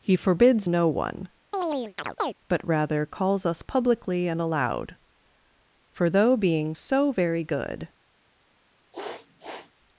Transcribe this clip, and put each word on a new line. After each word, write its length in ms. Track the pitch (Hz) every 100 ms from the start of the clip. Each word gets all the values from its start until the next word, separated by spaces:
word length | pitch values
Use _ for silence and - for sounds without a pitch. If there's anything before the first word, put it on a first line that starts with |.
He 140 | -
forbids 520 | 185 196 175 247 226
no 220 | 185 175 170
one, 420 | 110 55 - 180 _ _ 392 349 285 220 180 - - 339 - _
but 180 | 180 -
rather 380 | 156 151 151
calls 400 | 151 - 190 196
us 180 | 180 170
publicly 640 | - 262 240 233 - 180 175
and 140 | 165
aloud; 560 | 165 160 123 60 - - _ _ _ _ _ _ _ _ _
for 160 | - 175
though 260 | 190 226
being 400 | 254 190 160 156
so 380 | 160 - 269 285
very 320 | 240 175 170
good. 440 | 160 139 - - 160 _ _ _ _ _ _ _ _ _ _ - 403 - - _ - - - _ _